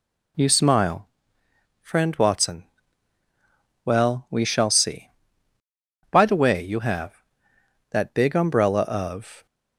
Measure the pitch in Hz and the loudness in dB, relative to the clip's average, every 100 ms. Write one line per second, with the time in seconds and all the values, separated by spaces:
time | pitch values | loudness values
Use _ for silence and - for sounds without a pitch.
0 | _ _ _ - 139 - 147 123 92 90 | _ _ _ -2 0 2 2 2 0 -4
1 | - _ _ _ _ _ _ _ - 165 | -16 _ _ _ _ _ _ _ -6 -2
2 | 165 156 107 98 - 82 - _ _ _ | -2 0 0 0 -4 -6 -18 _ _ _
3 | _ _ _ _ _ _ _ _ - 117 | _ _ _ _ _ _ _ _ -2 2
4 | 120 123 - 117 113 - 110 - - - | 2 -2 -6 -4 -2 0 0 0 -2 -6
5 | - _ _ _ _ _ _ _ _ _ | -20 _ _ _ _ _ _ _ _ _
6 | _ 170 214 190 131 90 90 110 113 87 | _ 2 4 4 2 2 -2 -4 -2 -4
7 | 82 _ _ _ _ _ _ _ _ 107 | -6 _ _ _ _ _ _ _ _ -4
8 | 90 - 135 175 170 135 104 101 - 107 | -2 0 0 0 0 2 2 0 -2 -6
9 | 90 90 - - _ _ _ | -8 -10 -16 -20 _ _ _